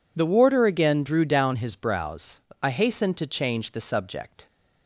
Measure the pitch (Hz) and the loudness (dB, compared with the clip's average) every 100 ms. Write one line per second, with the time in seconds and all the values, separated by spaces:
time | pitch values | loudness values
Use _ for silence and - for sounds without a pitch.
0 | _ 160 165 208 262 262 226 165 156 147 | _ -2 2 6 6 6 2 4 2 2
1 | 135 160 156 143 135 123 120 - 117 92 | 0 0 2 2 2 -2 -6 -4 -4 -2
2 | 78 80 - - _ - 139 123 233 - | -4 -10 -16 -20 _ -6 -4 0 -2 0
3 | 196 175 151 - 131 117 107 117 - 107 | -2 -2 -6 -2 -2 -2 -6 -10 -4 -4
4 | 95 - - - - _ _ _ | -4 -12 -12 -20 -20 _ _ _